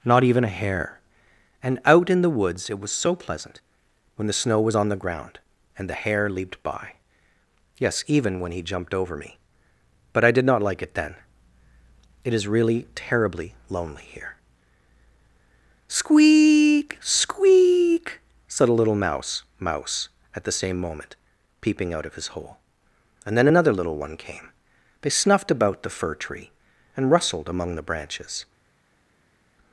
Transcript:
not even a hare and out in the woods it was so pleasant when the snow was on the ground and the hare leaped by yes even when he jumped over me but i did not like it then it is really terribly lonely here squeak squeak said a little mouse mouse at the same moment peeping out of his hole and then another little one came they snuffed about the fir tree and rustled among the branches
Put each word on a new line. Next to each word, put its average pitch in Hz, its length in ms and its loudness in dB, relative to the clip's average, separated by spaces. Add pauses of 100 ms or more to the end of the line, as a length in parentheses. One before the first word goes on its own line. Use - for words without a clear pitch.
not 123 200 4
even 123 200 4
a 113 60 -2
hare 95 500 -6 (640)
and 127 240 -4
out 175 240 6
in 180 120 2
the 175 80 2
woods 95 400 -2
it 101 100 -6
was 101 120 -10
so 175 240 -2
pleasant - 460 -10 (540)
when 107 120 -4
the 104 60 -2
snow 110 260 0
was 110 180 0
on 104 140 2
the 101 80 -2
ground 87 420 -8 (400)
and 98 100 -8
the - 60 -8
hare 104 340 -2
leaped 95 340 -8
by - 300 -10 (840)
yes - 280 -4
even 113 340 0
when 87 120 -6
he 90 100 -8
jumped 90 320 -8
over 90 220 -4
me - 240 -16 (720)
but 113 120 2
i 120 80 6
did 127 140 4
not 123 160 2
like 98 200 -4
it - 120 -12
then 76 220 -6 (1080)
it 120 100 -2
is 101 140 -2
really 113 460 0
terribly 95 600 -4 (160)
lonely 85 340 -8
here - 320 -18 (1500)
squeak 302 1120 4
squeak 359 1200 2 (280)
said - 200 2
a 120 60 4
little 110 220 4
mouse 80 480 -4 (160)
mouse 78 500 -6 (240)
at - 100 -12
the 101 80 -6
same 92 260 -6
moment 82 380 -10 (460)
peeping 95 320 -4
out 76 120 -8
of 78 80 -14
his - 140 -12
hole - 300 -16 (680)
and 104 140 -4
then 131 100 6
another 160 260 4
little 85 240 -2
one 76 200 -10
came - 340 -20 (520)
they 143 80 -4
snuffed - 400 0
about 110 320 0
the 82 80 -8
fir 80 240 -6
tree - 380 -14 (440)
and 135 140 0
rustled 85 380 0
among 87 280 -6
the 78 60 -10
branches - 640 -10 (1300)